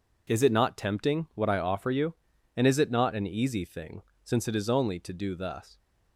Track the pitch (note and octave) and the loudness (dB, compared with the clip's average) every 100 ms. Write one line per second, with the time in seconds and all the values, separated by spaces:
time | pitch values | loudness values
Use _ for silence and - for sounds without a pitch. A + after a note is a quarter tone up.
0 | _ _ - A2+ C3 A2 B2 - G2+ G#2 | _ _ -2 4 4 6 2 0 -4 -2
1 | C#3+ D#3 D#3+ - G#2+ G2 F2 G2 B2+ C3 | -2 -2 -6 -2 0 2 0 -2 -2 -2
2 | D#3 - _ _ _ - C3 C3+ D3 B2+ | -2 -6 _ _ _ 2 2 4 0 2
3 | B2 G#2+ G2 G2+ C3 A2+ F2 - D#2 G2 | 0 0 -4 -2 -2 -2 -6 -10 -14 -16
4 | _ _ - A#2+ - G#2+ G#2 C3 A#2+ F2+ | _ _ -2 -2 0 -2 0 0 0 -4
5 | - F2+ G2+ F2 F2+ D2 - - _ _ | -8 -6 -6 -4 -8 -8 -16 -20 _ _
6 | _ | _